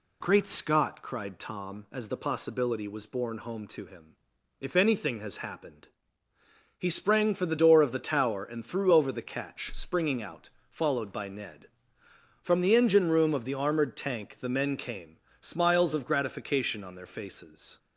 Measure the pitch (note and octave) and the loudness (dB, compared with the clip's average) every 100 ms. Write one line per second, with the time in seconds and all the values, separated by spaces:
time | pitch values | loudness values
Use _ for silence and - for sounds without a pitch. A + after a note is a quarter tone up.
0 | _ _ - G3+ G3 - - D#3 C#3 - | _ _ 4 4 8 6 6 2 2 -4
1 | - B2 G2+ F#2+ - G#2+ G2 G2+ G2+ C3+ | -8 -6 -6 -8 -8 -8 -8 -12 -10 -10
2 | G#2 B2+ C#3+ B2+ - A2+ B2 A2 G#2 G#2+ | -6 -4 -2 -2 -2 -2 -2 -2 -4 -8
3 | - B2+ A#2+ A2+ B2 A2+ G2+ - F2+ F2+ | -6 -4 -4 -6 -8 -10 -8 -10 -10 -16
4 | D#2+ _ _ _ _ _ C3+ F3+ G#3+ G#3+ | -20 _ _ _ _ _ 0 2 4 2
5 | C#3+ A2+ G#2 - G#2+ F#2+ - D#2 - _ | -2 -4 -6 -6 -8 -10 -16 -20 -20 _
6 | _ _ _ _ _ _ _ _ F3+ - | _ _ _ _ _ _ _ _ 0 2
7 | - G#3+ G#3+ G3 F3 D#3 D#3+ D#3+ C#3 B2+ | 2 2 0 -2 -2 4 8 8 6 0
8 | - D3 B2+ G2 G2 A#2 - F#3 F#3+ E3 | -2 0 0 -2 -6 -10 -6 0 4 4
9 | C3+ A#2 - - F#2 - - - - F3 | 4 -6 -8 -10 -10 -10 -8 -6 -4 -2
10 | D#3 B2+ G2+ E2 - _ _ - D#3 B2+ | -2 -4 -6 -12 -20 _ _ -2 -2 0
11 | G#2 A2 G2+ G2 F#2+ D2+ - _ _ _ | -4 -6 -8 -10 -12 -16 -20 _ _ _
12 | _ - _ _ - F3 F3+ A3+ A#3+ G3 | _ -20 _ _ 0 2 4 4 6 4
13 | F3 D#3+ D#3 D3 A#2 C3+ C#3+ D#3 C#3+ - | 4 2 2 0 -4 -2 0 2 0 -2
14 | C#3+ A#2+ G2+ - B2 C3 C#3+ C3+ - G#2 | -6 -6 -8 -10 -4 -2 -2 -2 -8 -10
15 | D#2+ - _ _ - E3 F3 F3 F3 D3+ | -14 -20 _ _ -4 2 4 4 4 0
16 | B2 D3 C3+ - - C#3 A#2+ G#2+ F#2+ F#2 | 0 0 0 -6 -2 0 0 -4 -10 -14
17 | F2+ - G2+ - E2 D#2 - - _ | -12 -10 -8 -8 -10 -12 -12 -12 _